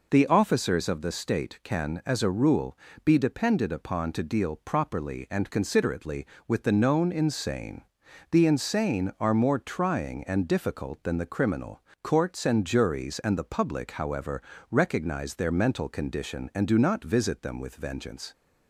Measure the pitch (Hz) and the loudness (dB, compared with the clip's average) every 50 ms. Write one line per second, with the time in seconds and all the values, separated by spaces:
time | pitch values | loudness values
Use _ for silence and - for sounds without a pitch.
0 | _ _ - 139 139 - 156 196 220 - 160 127 - - 92 85 - - 90 78 | _ _ 6 6 6 6 6 4 4 4 0 0 2 2 0 0 0 -2 -4 -2
1 | 80 85 - - - - 113 82 65 - - - _ - 107 87 76 76 82 85 | -4 -6 -6 -6 -4 -2 -2 -2 -2 -6 -12 -18 _ -6 -4 -2 -2 -4 -4 -6
2 | _ - 131 107 117 95 90 107 131 160 139 85 65 65 - _ - - - - | _ -4 -2 0 0 0 2 2 4 4 4 2 0 -4 -10 _ -20 -20 -20 -2
3 | _ 156 156 143 131 120 - - 226 240 226 160 113 82 80 76 _ - 95 85 | _ 4 4 4 4 0 -2 0 0 2 2 2 0 -2 -4 -6 _ -4 -4 -2
4 | 82 82 - - 87 78 113 110 98 80 78 - _ - - 151 151 _ - 87 | -2 -2 -2 -4 -4 -2 0 0 0 -2 -4 -8 _ -2 -2 -2 -2 _ -4 -6
5 | 73 73 65 64 67 _ 95 101 98 - - 110 95 - - 220 92 80 67 - | -6 -6 -8 -8 -8 _ -2 -2 -2 0 -2 -2 -2 2 2 2 2 2 -4 -4
6 | - 76 73 69 71 - - - _ - 117 110 - 117 104 104 117 131 147 156 | -8 -8 -8 -8 -8 -12 -20 -20 _ -2 -2 0 2 2 4 4 4 4 2 2
7 | 175 175 - 156 156 156 139 - - - 67 64 57 53 50 - - _ _ _ | 0 -2 0 0 -2 -2 -2 -4 -6 -6 -6 -6 -8 -12 -12 -14 -18 _ _ _
8 | _ - - - - _ - 170 170 160 151 131 - - - 208 220 196 123 92 | _ -20 -20 -20 -8 _ 4 6 6 6 4 2 0 -2 -2 0 0 0 0 0
9 | 92 95 - _ 107 110 110 113 120 135 143 131 _ - - - 180 185 170 107 | -2 -2 -2 _ 2 2 4 4 4 4 2 -2 _ -8 -4 -2 0 0 0 -2
10 | 76 65 64 69 - - 95 98 92 82 180 190 - 95 - - - 67 - _ | -4 -4 -8 -8 -6 -2 0 0 2 2 0 0 0 -4 -6 -4 -8 -10 -10 _
11 | _ 87 85 85 85 - - - 139 107 82 65 62 52 52 - _ _ - _ | _ -2 -2 -2 -2 -4 -2 0 0 0 0 -4 -8 -12 -14 -16 _ _ -20 _
12 | - - 156 156 170 175 - - - 139 117 110 95 82 117 120 117 90 76 65 | -2 2 4 4 4 2 -4 -2 0 2 2 2 2 2 4 4 4 4 2 -2
13 | 64 69 - - - 110 98 82 78 _ - - 220 143 73 65 62 - - - | -6 -6 -8 -4 0 0 0 0 -2 _ -2 -2 -2 -2 -2 -6 -8 -8 -6 -6
14 | 80 73 73 71 69 73 69 65 _ - - - - _ 110 135 175 - - 104 | -4 -2 -4 -4 -4 -6 -6 -8 _ -14 -20 -20 -12 _ 2 2 2 2 0 -4
15 | 78 85 76 69 71 71 - - 92 82 85 87 104 131 117 - 80 67 - - | -2 -4 -4 -4 -6 -8 -6 -2 -2 0 2 2 2 2 2 -2 -6 -6 -4 -6
16 | 76 67 - 73 69 - - 69 65 - _ 98 101 - 110 110 131 170 220 - | -6 -4 -4 -6 -6 -6 -8 -10 -10 -8 _ -2 2 4 4 4 4 2 0 -4
17 | - 80 98 123 107 98 71 _ - 73 64 62 65 64 - - - 69 67 67 | -4 0 0 0 2 0 -4 _ -6 -8 -8 -6 -8 -10 -10 -8 -8 -8 -8 -8
18 | - 58 57 - - - _ _ _ _ _ _ _ | -10 -12 -14 -14 -16 -18 _ _ _ _ _ _ _